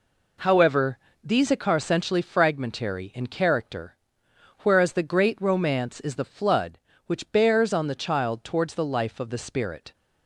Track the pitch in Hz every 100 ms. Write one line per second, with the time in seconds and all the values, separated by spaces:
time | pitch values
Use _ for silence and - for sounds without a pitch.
0 | _ _ _ _ 185 185 165 139 135 127
1 | _ _ 147 240 277 285 208 160 - 170
2 | - 180 - - 160 143 123 - 110 92
3 | 95 123 123 - 180 135 - 90 87 _
4 | _ _ _ _ _ _ 208 190 180 -
5 | 156 180 208 - 190 185 160 135 123 -
6 | 151 123 127 - 202 143 85 82 _ _
7 | - 170 - 214 226 220 226 180 151 131
8 | - 147 120 117 - 165 165 - 151 127
9 | 113 - 120 120 - 135 104 78 - _
10 | _ _